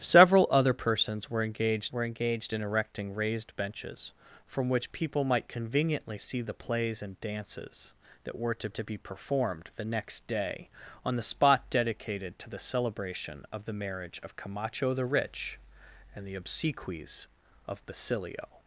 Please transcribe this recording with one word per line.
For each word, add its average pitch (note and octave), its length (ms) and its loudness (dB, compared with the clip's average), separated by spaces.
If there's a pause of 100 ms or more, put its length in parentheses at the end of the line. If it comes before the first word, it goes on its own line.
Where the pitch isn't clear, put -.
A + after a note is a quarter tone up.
Several F3+ 460 10
other C3 240 6
persons A2 560 0
were A2+ 140 0
engaged A2 500 0
were A#2+ 140 -2
engaged A#2 480 -2
in A2 100 -2
erecting G#2 540 -2
raised A2 400 -2
benches - 560 -6 (340)
from C3 220 -2
which B2+ 240 0
people D3+ 320 0
might B2+ 240 2
conveniently B2 720 0
see B2 240 -2
the A2+ 120 -4
plays A#2 480 -2
and G2 200 -8
dances - 720 -6 (320)
that - 120 -6
were A#2 180 0
to A2+ 140 -4
to A2 140 -4
be G#2 140 -4
performed G2 800 -2
the G#2+ 80 -6
next A2 420 -2
day G2+ 420 -4 (360)
on B2+ 120 0
the A2+ 60 -2
spot C#3 460 6
dedicated G#2 720 -2
to - 100 -10
the G2 100 -8
celebration G2+ 960 -2
of G#2 140 -8
the G#2+ 80 -6
marriage F#2+ 480 -6
of - 140 -12
Camacho A2 580 -2
the C3 100 -2
rich - 540 -2 (560)
and G2 120 -10
the F#2+ 80 -6
obsequies - 920 -4 (420)
of - 160 -8
Basilio. - 680 -4 (140)